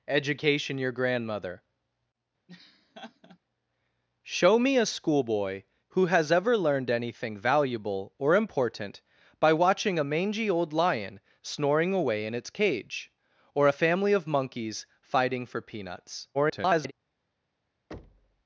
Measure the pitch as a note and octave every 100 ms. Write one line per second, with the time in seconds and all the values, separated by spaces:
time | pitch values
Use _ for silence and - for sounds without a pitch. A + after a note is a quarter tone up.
0 | - C#3+ C#3 C#3 D#3 C#3+ - C3+ C3 B2
1 | B2+ B2 A2+ G#2 F#2 F2+ _ _ _ _
2 | _ _ _ _ _ F3+ - _ _ -
3 | A3 _ - F3+ _ _ _ _ _ _
4 | _ _ - - F3 A3+ B3+ C4 G#3+ -
5 | - D3 A#2 G#2+ G2 G2 _ _ _ F#3
6 | F3+ F3+ D3+ E3+ G3+ A#3 D#3+ C#3 B2 A#2+
7 | A#2+ - A#2 G#2 A#2 D3 C#3 A#2 G#2 G2
8 | G2+ _ C#3 F#3 A3 - A#2+ - G2+ -
9 | _ _ _ _ D#3 D#3 F3 G3 G#3+ F3
10 | C#3+ D#3 G3 G#3 A3 E3+ E3+ D#3 F3+ C3
11 | G2 G2+ _ _ - - C#3+ D3+ E3+ F#3+
12 | C#3 G#2+ G#2+ A#2+ - - G#3 A#2+ - -
13 | - _ _ _ _ C#3+ C#3+ - E3 F3
14 | G3+ G3+ D#3 C#3+ C3 B2 A2 G#2 - _
15 | _ C3+ B2+ B2 A#2+ A#2+ - A2 F#2 F2+
16 | - - - C#3 D3 - F3+ E3 D3 -
17 | _ _ _ _ _ _ _ _ _ -
18 | - _ _ _